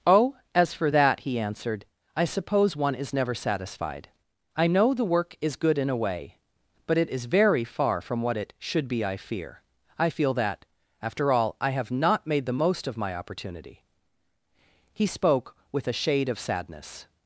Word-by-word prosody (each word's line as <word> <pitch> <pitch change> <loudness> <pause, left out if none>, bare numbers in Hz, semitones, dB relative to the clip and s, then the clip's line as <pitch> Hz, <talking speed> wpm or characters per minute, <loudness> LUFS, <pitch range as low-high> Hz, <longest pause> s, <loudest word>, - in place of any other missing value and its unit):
"Oh, 230 +9 +7 0.2
as 175 -1 +5
for 155 -3 +1
that," 145 -2 +5
he 125 -4 -3
answered, 105 0 -4 0.3
"I 170 - +2
suppose 200 0 +2
one 140 -2 +1
is 140 +1 -7
never 130 -3 0
satisfied. 100 -2 -5 0.5
I 165 +1 +3
know 210 +9 +5
the 245 -1 0
work 175 -2 0
is 155 -3 -2
good 160 -2 +2
in 135 -1 0
a 130 - 0
way. 90 -10 -4 0.5
But 165 - +2
it 165 0 +3
is 130 -2 -4
very 190 - +5
far 120 - -1
from 120 -1 -4
what 120 -1 0
it 105 - -6
should 160 -6 -2
be, 120 -4 -2
I 95 0 -2
fear. - - -9 0.4
I 165 +1 +3
feel 145 -5 0
that, 105 -6 -2 0.3
after 135 +5 0
all, 115 -3 +2
I 135 - +1
have 130 -3 -3
not 155 +9 +2
made 145 -3 0
the 125 - -2
most 155 +4 +1
of 125 -4 -5
my 100 -4 -3
opportunity." 90 -1 -11 1.1
He 215 - +1
spoke 140 - +1 0.2
with 140 -2 -3
a 125 - 0
shade 140 0 +1
of 120 - -2
sadness. - - -7
135 Hz, 190 wpm, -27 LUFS, 115-165 Hz, 1.1 s, Oh